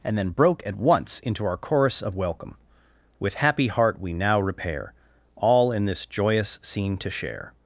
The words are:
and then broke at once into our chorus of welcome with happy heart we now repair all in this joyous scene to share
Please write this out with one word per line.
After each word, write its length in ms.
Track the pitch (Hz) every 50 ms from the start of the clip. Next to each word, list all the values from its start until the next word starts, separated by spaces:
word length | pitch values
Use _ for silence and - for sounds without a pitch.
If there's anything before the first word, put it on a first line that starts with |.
| -
and 140 | 127 110
then 120 | 104 95 92
broke 360 | 87 - 147 180 175 - -
at 100 | 104 98
once 440 | 101 104 151 170 - - - - -
into 260 | - 127 104 - 107
our 120 | 95 90
chorus 440 | - - - 156 139 135 131 - -
of 140 | - 107 92
welcome 420 | 95 92 87 80 _ - - - _ _ _ _ _ _ _ _ _ _ _ _ _
with 160 | 98 98 -
happy 320 | - 143 151 147 - 135
heart 320 | 113 - 120 117 110 - -
we 140 | 95 90 85
now 260 | 85 95 104 107 104
repair 540 | 95 98 90 - - 87 78 69 52 - _ _ _ _ _ _ _ _ _
all 360 | - 101 113 123 123 123 123
in 140 | 117 104 101
this 200 | 98 90 - -
joyous 540 | _ - - 101 107 110 110 104 - - -
scene 360 | - - - 107 98 98 98
to 120 | 92 - 95
share 440 | - - - 67 55 - - - _ _ _